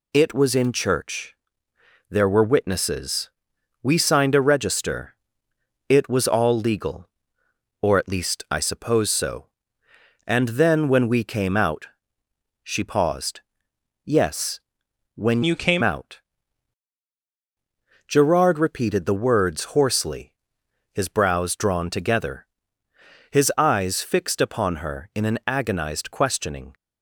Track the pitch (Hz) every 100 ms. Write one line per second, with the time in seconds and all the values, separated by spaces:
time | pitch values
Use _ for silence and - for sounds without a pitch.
0 | _ 143 156 131 139 127 123 113 104 78
1 | - - - _ _ _ _ _ _ _
2 | _ 95 98 104 107 135 - 90 - 69
3 | 69 - - _ _ _ _ _ 123 165
4 | - 151 139 143 135 143 98 - 90 64
5 | 64 _ _ _ _ _ _ _ _ 135
6 | - 127 - 113 117 120 113 107 92 85
7 | - _ _ _ _ _ _ _ 104 98
8 | - 92 85 - - 76 - - - 117
9 | 104 - 69 62 - _ _ _ _ _
10 | _ _ - 120 123 117 165 156 151 131
11 | 117 120 104 110 95 101 90 76 - _
12 | _ _ _ _ _ _ - - 101 107
13 | 85 69 - - _ _ _ _ _ _
14 | - 147 85 - - - _ _ _ _
15 | _ - 107 117 156 165 - 175 113 69
16 | - - _ _ _ _ _ _ _ _
17 | _ _ _ _ _ _ _ _ _ _
18 | _ 147 147 175 180 151 156 - 113 98
19 | 82 101 123 113 92 78 - 147 135 -
20 | - 65 - _ _ _ _ _ _ -
21 | 90 - 98 87 87 - 104 90 87 101
22 | 87 113 69 65 _ _ _ _ _ _
23 | - - _ 143 135 - 151 110 95 95
24 | - 180 - - 135 - 95 78 78 69
25 | 92 110 110 117 - 135 117 92 78 76
26 | - - 135 - - 71 65 - _ _